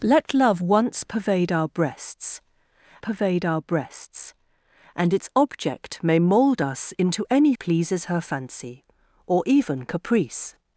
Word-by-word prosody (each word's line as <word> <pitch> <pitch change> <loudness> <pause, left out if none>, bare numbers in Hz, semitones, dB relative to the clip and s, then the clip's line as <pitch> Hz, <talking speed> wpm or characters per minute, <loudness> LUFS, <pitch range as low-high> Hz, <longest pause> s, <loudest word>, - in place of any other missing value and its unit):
Let 295 +6 +4
love 240 -9 +4
once 210 +6 +2
pervade 195 -5 -1
our 160 -2 +1
breasts 155 -2 -5 0.6
pervade 195 -4 -2
our 160 -1 0
breasts, 160 -2 -7 0.6
and 175 +1 +1
its 195 - -1
object 275 +2 -1
may 165 -1 +3
mould 220 +10 +4
us 135 +6 -3
into 185 +2 0
any 280 +3 +5
pleases 170 +1 -1
her 175 -1 -2
fancy, 130 -3 -9 0.4
or 180 0 +2
even 195 - +2
caprice. 175 - -2
180 Hz, 130 wpm, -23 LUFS, 165-220 Hz, 0.6 s, any